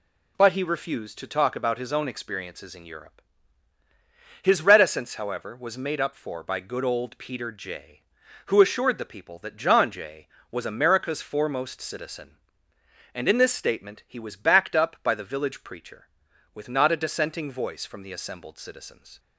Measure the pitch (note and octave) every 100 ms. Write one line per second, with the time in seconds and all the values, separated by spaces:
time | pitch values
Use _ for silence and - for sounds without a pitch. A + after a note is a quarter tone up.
0 | _ _ _ _ F#3+ E3+ F3 E3+ - C3+
1 | G#2+ - B2+ D3 C3+ B2 A#2 A2+ B2 D3
2 | D3 - - G2 F2+ F2 F#2+ F2 E2+ D#2
3 | D#2+ _ _ _ _ _ _ _ _ _
4 | _ _ - - - F#3 E3 G#3+ F#3 -
5 | A#2+ - G#2 F2+ G2+ B2 A#2+ A2+ C#3 D3
6 | C3+ - G#2 E2+ D#2+ F#2+ F#2 B2 C3 B2
7 | B2 - - B2 A#2+ G#2+ F#2+ D#2+ C#2+ -
8 | _ _ _ - - G3+ F#3+ - B3+ D#3+
9 | A#2+ G#2 - E2+ G#2 G2+ C#3+ A3+ C#3+ G2+
10 | D#2+ D#2 _ _ _ B2 A2+ A2 D3+ F#3
11 | E3 D3+ - D3 D3+ C3+ C3 - - G2
12 | E2 - D2 D#2+ _ _ _ _ _ _
13 | _ B2 C3+ A#3+ B3 - B2+ A2+ G2+ G#2+
14 | _ B2 A2 - D#3+ F#3 - D#3+ D#3+ -
15 | A#2+ G#2+ G2+ C#3 C#3+ - - F2 - -
16 | _ _ _ _ _ G#2+ A2+ C3 D3+ D#3+
17 | D#3 - D#3 E3 D3 B2 G#2+ D#2+ - G#2
18 | G2 F2+ - F2+ D#2 - - D2 - -
19 | - - _